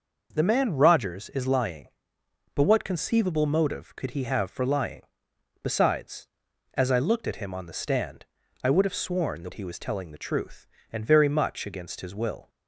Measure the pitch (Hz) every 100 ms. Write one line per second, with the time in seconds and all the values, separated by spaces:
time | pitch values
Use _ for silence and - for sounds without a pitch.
0 | _ _ _ 151 175 247 254 139 151 160
1 | 104 90 - 135 127 131 107 78 - _
2 | _ _ _ _ _ - 156 220 - 180
3 | - 226 185 156 151 156 156 71 - -
4 | 127 143 120 127 98 - 127 143 101 69
5 | _ _ _ _ _ _ 165 - 165 76
6 | - - - _ _ _ _ - 127 123
7 | 156 226 120 - 98 92 87 - - 135
8 | 80 78 - _ _ _ 127 160 196 -
9 | - 180 139 78 87 - 92 - - 104
10 | 85 76 - 147 - - _ _ _ 110
11 | 110 151 147 147 117 - 104 90 87 -
12 | 90 98 113 58 - _